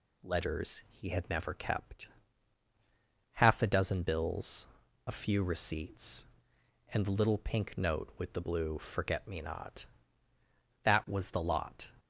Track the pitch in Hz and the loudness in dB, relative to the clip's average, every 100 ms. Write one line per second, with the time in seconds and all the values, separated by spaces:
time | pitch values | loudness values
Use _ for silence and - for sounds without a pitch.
0 | _ _ 90 87 78 78 82 - - - | _ _ -4 -2 0 -2 0 -2 -6 -10
1 | 95 90 - 80 - - - - - - | -4 -4 -2 -4 -4 -6 -4 -4 -4 -18
2 | - - _ _ _ _ _ _ _ _ | -18 -20 _ _ _ _ _ _ _ _
3 | _ _ _ - 113 - 107 95 95 95 | _ _ _ 6 6 6 2 4 4 0
4 | 87 80 82 87 - - - - _ _ | 0 0 0 -2 -2 -2 -4 -16 _ _
5 | - - - 101 90 82 - 78 78 - | -10 -6 0 0 0 2 2 2 -8 -4
6 | - - - - _ _ _ _ _ 113 | -2 -2 -6 -20 _ _ _ _ _ -2
7 | 101 98 107 104 - 113 98 - 90 78 | 0 2 2 2 0 -2 -2 -2 0 0
8 | - - 85 87 85 85 80 78 - - | -4 -8 -6 -4 -2 -2 -2 -4 -6 -6
9 | - 85 - 87 78 - - - - _ | -2 -4 -4 -8 -8 -10 -10 -12 -12 _
10 | _ _ _ _ _ _ _ _ - 104 | _ _ _ _ _ _ _ _ 4 4
11 | - 101 95 90 82 80 - - - - | 2 0 0 0 0 0 -2 -12 -14 -14